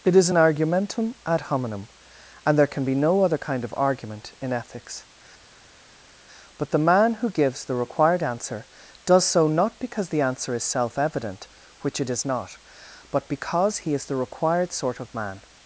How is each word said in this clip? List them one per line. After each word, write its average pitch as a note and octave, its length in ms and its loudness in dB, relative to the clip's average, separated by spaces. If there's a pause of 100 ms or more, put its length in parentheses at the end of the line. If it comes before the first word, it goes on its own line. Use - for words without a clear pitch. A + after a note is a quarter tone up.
It F3+ 120 4
is F3+ 160 6
an F3 80 2
argumentum E3 800 2 (100)
ad E3 140 0 (100)
hominem A2 380 -4 (580)
(and D3+ 100 4
there D3 140 4
can C#3 140 -4
be C3+ 100 0
no E3 300 2
other D#3+ 120 0
kind B2+ 280 -4
of A2+ 120 -10
argument B2 640 -4
in B2+ 120 -4
ethics); - 540 -10 (1500)
but D3+ 140 -4
the D#3 140 2
man A3 380 4
who A3+ 60 0
gives C3+ 340 0
the B2+ 120 -4
required D#3+ 460 2
answer A#2 460 -6 (380)
does F3+ 180 6
so D#3+ 240 4
not E3+ 320 0
because G#3+ 300 -6
the D3+ 100 0
answer B2+ 340 -2
is A#2 120 -4
self A#2+ 320 -2
evident, A#2 500 -4 (320)
which D3 220 -4
it B2 80 -2
is B2 160 -4
not, A#2+ 320 -4 (520)
but - 200 -2
because F3+ 480 -2
he D3+ 160 -4
is C#3 120 -4
the C3+ 120 -4
required E3 560 -2
sort B2 260 -4
of B2 140 -14
man. G2 260 -8 (260)